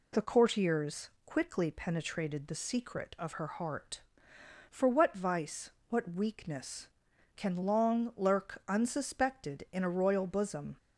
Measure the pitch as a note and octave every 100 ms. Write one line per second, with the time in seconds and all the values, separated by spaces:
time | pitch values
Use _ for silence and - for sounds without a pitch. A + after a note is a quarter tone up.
0 | _ A3 - A#3+ A#3 G#3+ F#3 D#3 D3 -
1 | - _ - D4+ D#4+ - E3 - - E3
2 | - - D#3 D3 C#3+ D#3+ - B3 - C#3
3 | - - E3+ - D#3 - E3 C#3 - -
4 | - _ - - - - - - C4 B3+
5 | E4+ F#3+ F3+ F3 D3+ - - _ _ A#3
6 | G3+ E3+ G#3+ - - C#3 - - - _
7 | _ _ _ - G3+ F3+ F#3 G#3+ A3+ A#3
8 | A#3 - F#3+ G3 - - - G3+ A#3+ C#4+
9 | C4+ - C4 C4 D3+ C#3 - F#3 F3+ F3+
10 | F#3+ G3 F#3 G3 G#3 D3+ C#3+ C#3 _